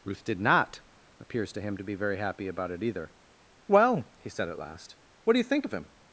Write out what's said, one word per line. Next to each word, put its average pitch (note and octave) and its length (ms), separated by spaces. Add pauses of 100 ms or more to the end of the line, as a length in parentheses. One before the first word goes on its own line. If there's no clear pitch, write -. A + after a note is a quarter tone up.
Ruth G2+ 200
did G2+ 160
not C3+ 420 (380)
appears A2 340
to G#2 80
him G2+ 160
to G2+ 60
be G2+ 120
very G2 220
happy G2 300
about F2+ 240
it F2+ 120
either. F#2 280 (560)
'Well?' G#3 380 (120)
he - 120
said F2+ 200
at D2+ 100
last. D2+ 360 (280)
'What A3+ 100
do B3 60
you A#3 40
think C#4 240
of - 80
him?' D#2+ 160 (240)